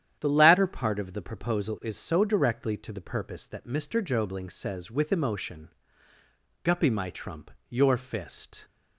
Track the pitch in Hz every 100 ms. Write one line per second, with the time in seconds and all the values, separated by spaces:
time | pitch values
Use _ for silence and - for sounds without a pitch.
0 | _ _ 147 147 156 180 190 - 113 104
1 | 95 98 - 110 120 107 98 104 113 104
2 | - 170 208 208 131 - 113 107 - 101
3 | - 117 - 90 - 101 - 139 - 233
4 | 175 120 101 95 92 - 113 92 85 120
5 | 151 175 135 101 - 80 78 _ _ _
6 | _ _ _ _ _ _ - 175 151 107
7 | 92 - - 78 - - _ 123 135 127
8 | - 107 82 - - - - _ _